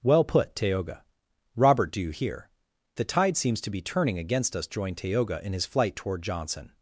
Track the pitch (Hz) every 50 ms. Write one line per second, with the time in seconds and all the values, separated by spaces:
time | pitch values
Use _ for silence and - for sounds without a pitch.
0 | - 127 147 165 147 - - 147 117 - _ - 110 98 95 95 85 80 78 -
1 | _ _ _ _ _ _ _ _ _ _ _ 113 127 139 139 123 98 82 - 101
2 | 90 82 76 - 139 104 62 - - _ _ _ _ _ _ _ _ _ _ -
3 | 117 - - 175 190 196 165 - - 123 113 107 - 110 98 92 85 - - 180
4 | 175 127 95 87 82 85 123 131 123 - - 90 76 - - 107 98 95 90 -
5 | - 92 98 123 120 90 85 80 85 101 95 92 - - - 135 120 101 - -
6 | - 104 95 87 85 104 90 85 80 78 - 76 69 - _ _